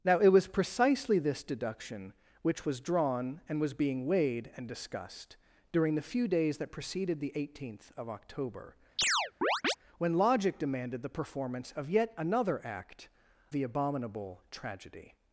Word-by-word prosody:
Now 180 -2 +6
it 195 - +10
was 190 -1 +8
precisely 245 +4 +3
this 145 -2 -1
deduction 110 -7 -7 0.3
which 165 0 -1
was 140 -5 -2
drawn 140 -2 0
and 155 -1 -2
was 150 -2 -1
being 135 -2 -1
weighed 140 - +1
and 125 -2 -10
discussed 120 -1 -10 0.3
during 160 -2 +3
the 150 - 0
few 240 +11 -1
days 160 -6 +2
that - - -7
preceded 170 +3 -3
the 140 -2 -4
eighteenth 145 -7 -8
of 120 - -9
October, 115 +2 -8 1.2
when 170 0 +1
logic 200 0 +4
demanded 130 -4 -3
the 140 - -6
performance 130 -5 -6
of 150 0 -6
yet 225 +3 +3
another 205 +10 0
act - - -10 0.4
the 140 -1 0
abominable 115 -9 -4
tragedy. - - -12
145 Hz, 145 wpm, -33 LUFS, 125-175 Hz, 1.2 s, it